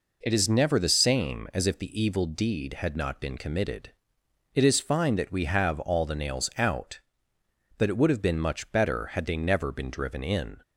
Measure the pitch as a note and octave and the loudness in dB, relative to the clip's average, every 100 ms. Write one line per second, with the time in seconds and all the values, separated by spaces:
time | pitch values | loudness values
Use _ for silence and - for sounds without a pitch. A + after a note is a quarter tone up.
0 | _ _ A#2 A2 F#2+ A2+ D3+ B2+ F2 - | _ _ 0 2 4 4 4 4 4 4
1 | A#2+ C3 D2 A#1 A1 F#2+ F#2 F#2 F#2+ G#2+ | 4 2 0 -4 -4 0 0 -2 -6 0
2 | G#2+ F#2+ E2+ D#2 A2 F2 C2+ - F2 D2+ | 0 2 -2 0 -2 -2 -6 -6 -4 -4
3 | C#2 - C#2+ C2 E2 D#2+ G2+ G#2 - _ | -4 -4 -8 -6 -4 -2 -2 -6 -12 _
4 | _ _ _ _ _ - C3+ B2+ - D3+ | _ _ _ _ _ 4 4 4 0 0
5 | D#3+ G2 - F#2 D#2 G2 F#2 D2+ - E2+ | 2 0 -2 -2 0 2 0 -2 -2 0
6 | D#2 D2+ C#2+ C2 - - A#2 C2 - - | 0 -4 -4 -4 -6 -2 -2 -2 -8 -20
7 | _ _ _ _ _ _ _ - G#2 G2+ | _ _ _ _ _ _ _ -2 0 4
8 | D#3+ B2 F#2+ E2 D#2+ D#2 - A2 G2+ A#1+ | 2 4 2 2 0 -2 -2 0 0 -2
9 | - - E2 D#2+ E2+ F#2+ C#2+ C2 C2 B1+ | -4 -6 -2 -2 2 2 0 -4 -8 -6
10 | C2+ C2 C#2 G2 A#1 - _ | -6 -4 -2 -2 -2 -12 _